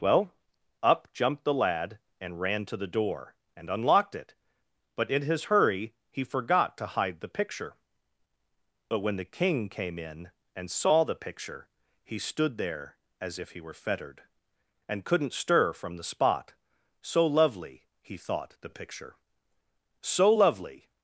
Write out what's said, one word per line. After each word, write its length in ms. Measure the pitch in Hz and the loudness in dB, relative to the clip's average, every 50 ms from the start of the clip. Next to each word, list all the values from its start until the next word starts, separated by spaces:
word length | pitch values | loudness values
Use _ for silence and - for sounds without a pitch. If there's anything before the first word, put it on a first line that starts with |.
Well, 320 | - 98 117 175 208 185 _ _ _ _ _ _ _ _ _ _ | 4 4 4 4 2 0 _ _ _ _ _ _ _ _ _ _
up 320 | - 117 165 - _ _ _ | 4 4 4 4 _ _ _
jumped 320 | - 120 131 147 143 _ | 0 0 0 0 0 _
the 80 | 151 143 | 0 2
lad 460 | 135 107 92 87 82 85 95 104 - _ _ _ _ | 4 2 2 2 0 -4 -6 -8 -18 _ _ _ _
and 220 | 95 90 87 85 | -10 -10 -6 -2
ran 240 | 92 95 104 107 104 | -2 -2 -2 -2 -4
to 120 | - 120 | -6 -6
the 100 | 98 98 | -6 -6
door, 480 | 92 98 113 107 101 85 69 64 - _ _ _ _ _ | -2 -2 0 0 0 -2 -6 -8 -16 _ _ _ _ _
and 140 | 80 80 85 | -16 -6 -6
unlocked 460 | 92 107 117 135 170 196 202 - - | -4 -2 4 4 4 4 4 0 -10
it, 180 | 82 - - _ _ _ _ _ _ _ _ _ _ _ _ _ | -14 -14 -14 _ _ _ _ _ _ _ _ _ _ _ _ _
but 160 | - 113 - | -4 -2 0
in 100 | 135 143 | 0 -2
his 240 | 143 143 165 151 - | 0 0 -2 -2 0
hurry 480 | - 214 208 170 117 98 95 107 110 _ _ _ _ | 2 4 6 6 4 2 -2 -6 -10 _ _ _ _
he 140 | _ 135 131 | _ -6 -6
forgot 520 | - - 131 120 113 175 180 110 - _ | -2 -2 -4 0 2 4 4 4 2 _
to 100 | - 107 | -8 -10
hide 320 | 95 - 113 101 95 87 80 | -4 -2 0 0 0 -2 -8
the 80 | - | -12
picture. 480 | 101 - - 202 202 - - 87 73 - _ _ _ _ _ _ _ _ _ _ _ _ _ _ _ _ _ _ _ _ _ _ _ | -8 -4 -4 -4 -4 -4 -10 -10 -10 -12 _ _ _ _ _ _ _ _ _ _ _ _ _ _ _ _ _ _ _ _ _ _ _
But 100 | 117 104 | -4 -2
when 160 | 95 104 101 | -2 -2 -2
the 100 | 95 92 | -4 -8
King 440 | _ - - 170 190 165 123 107 92 | _ -4 -2 0 0 0 -2 -4 -6
came 300 | - - 98 90 85 85 | -6 -6 -6 -6 -6 -8
in 320 | 82 80 78 78 87 90 _ _ _ _ _ | -10 -10 -12 -14 -16 -18 _ _ _ _ _
and 140 | 95 90 87 | -12 -10 -8
saw 360 | - - - 147 151 160 160 | -8 -2 2 4 4 4 4
the 100 | 117 92 | 2 -2
picture, 540 | - - - 87 - - - 73 67 - _ _ _ _ _ _ _ _ | -6 -8 -12 -12 -10 -12 -12 -12 -14 -16 _ _ _ _ _ _ _ _
he 140 | - 113 | -10 -10
stood 400 | 104 - - - - 156 151 120 | -8 -8 -6 -2 -2 -2 -2 -2
there 400 | 107 98 87 80 73 73 73 - _ _ _ _ _ | -4 -6 -4 -6 -8 -10 -16 -18 _ _ _ _ _
as 160 | 95 90 82 | -10 -8 -8
if 140 | 92 85 - | -8 -12 -12
he 100 | - 87 | -12 -14
were 140 | 80 80 78 | -14 -14 -16
fettered, 480 | - - 110 101 87 78 71 - - - _ _ _ _ _ _ _ _ _ _ _ _ - | -8 -4 -4 -4 -4 -6 -14 -14 -20 -20 _ _ _ _ _ _ _ _ _ _ _ _ -8
and 160 | 107 104 92 | -8 -6 0
couldn't 280 | - 175 165 147 131 - | 0 0 0 0 -2 -4
stir 380 | - - - 175 160 107 85 | -6 0 2 4 4 4 2
from 260 | 80 - - 90 87 | 0 -6 -10 -10 -8
the 60 | 87 - | -8 -10
spot, 500 | - - _ 135 123 92 71 - - _ _ _ _ _ _ _ _ _ _ | -12 -2 _ 2 2 2 0 -4 -14 _ _ _ _ _ _ _ _ _ _
so 240 | - - - 170 165 | -14 -2 2 2 2
lovely 560 | 156 143 156 160 147 113 92 82 69 65 - _ _ _ _ | 4 6 4 4 4 2 -6 -12 -12 -14 -20 _ _ _ _
he 160 | _ - 101 | _ -14 -14
thought 400 | 85 - - 98 78 69 - - _ | -12 -6 -4 -4 -4 -4 -8 -16 _
the 100 | - - | -18 -18
picture. 480 | _ - 87 - - - 76 65 - _ _ _ _ _ _ _ _ _ _ _ _ _ _ _ _ _ | _ -14 -14 -14 -14 -14 -16 -16 -18 _ _ _ _ _ _ _ _ _ _ _ _ _ _ _ _ _
"So 320 | - - - - 185 208 | -8 -4 2 6 6 6
lovely 560 | 226 208 202 170 120 98 90 73 67 67 _ _ _ _ | 8 8 6 6 6 2 -10 -12 -12 -16 _ _ _ _